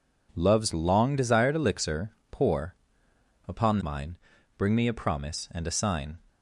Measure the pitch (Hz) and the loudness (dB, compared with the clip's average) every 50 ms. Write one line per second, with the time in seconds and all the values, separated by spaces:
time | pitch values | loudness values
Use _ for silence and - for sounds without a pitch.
0 | _ _ _ _ _ _ _ - 85 95 107 113 110 - - 82 80 87 92 104 | _ _ _ _ _ _ _ 0 4 4 4 4 2 -2 -4 -2 2 4 4 4
1 | 117 135 143 135 127 113 120 110 117 135 147 165 147 107 87 - - 85 78 76 | 4 2 0 -2 2 2 4 4 4 2 0 0 0 0 -2 -2 -4 -4 -4 -4
2 | - 107 _ _ _ _ - - 143 107 80 71 - 95 _ _ _ _ _ _ | -6 -8 _ _ _ _ -4 0 0 2 2 0 -4 -8 _ _ _ _ _ _
3 | _ _ _ _ _ _ _ _ _ - 92 - 117 110 107 101 87 76 73 69 | _ _ _ _ _ _ _ _ _ -14 -4 0 2 2 2 2 0 -2 -6 -6
4 | 69 80 85 _ _ _ _ _ _ _ _ _ 98 101 110 117 117 120 113 - | -8 -8 -10 _ _ _ _ _ _ _ _ _ 0 2 2 2 2 0 -2 -2
5 | - 110 82 71 69 73 82 - - - - 87 80 80 - - - 104 90 78 | -2 -2 -2 -2 -4 -6 -8 -8 -12 -8 -8 -6 -4 -4 -4 -2 -2 0 -2 -2
6 | 69 76 80 - _ _ _ _ | -4 -8 -12 -16 _ _ _ _